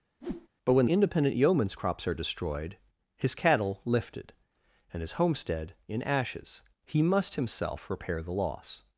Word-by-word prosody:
But 125 - +5
when 130 -1 +6
independent 170 -7 +3
yeoman's 135 - +4
crops - - -4
are - - 0
destroyed, 75 +6 -5 0.4
his - - 0
cattle 100 -2 +3
"lifted," 120 -2 -2 0.6
and 85 -1 -6
his 80 - -7
homestead 100 - -1
in 110 +4 -4
ashes, 140 -4 -3 0.2
he 155 0 +2
must 190 +3 +2
himself 125 -7 -4
repair 85 -3 -4
the 90 +2 -8
loss. 95 0 -4
120 Hz, 140 wpm, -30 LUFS, 90-150 Hz, 0.6 s, when